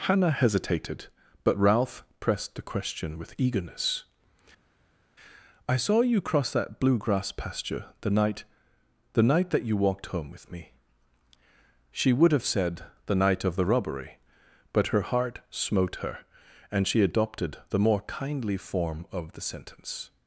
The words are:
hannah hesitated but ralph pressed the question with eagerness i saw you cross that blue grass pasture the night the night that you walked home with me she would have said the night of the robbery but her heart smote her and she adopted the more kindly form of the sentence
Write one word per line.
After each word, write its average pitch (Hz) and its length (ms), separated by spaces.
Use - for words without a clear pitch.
hannah 190 260
hesitated 98 760
but 107 160
ralph 107 440
pressed - 360
the - 80
question 80 560
with - 180
eagerness 117 680
i 131 80
saw 208 240
you 240 220
cross - 320
that - 260
blue 127 180
grass 98 360
pasture - 540
the 117 100
night 107 360
the 117 120
night 165 260
that - 160
you 110 100
walked 98 320
home 76 240
with - 180
me 87 220
she - 220
would 156 180
have 143 140
said 90 400
the 101 80
night 95 280
of 90 140
the 92 80
robbery 87 540
but 107 240
her 104 60
heart 123 400
smote - 460
her - 220
and 98 160
she 113 140
adopted 95 560
the 101 140
more 110 180
kindly 135 520
form 85 560
of 82 220
the - 80
sentence - 720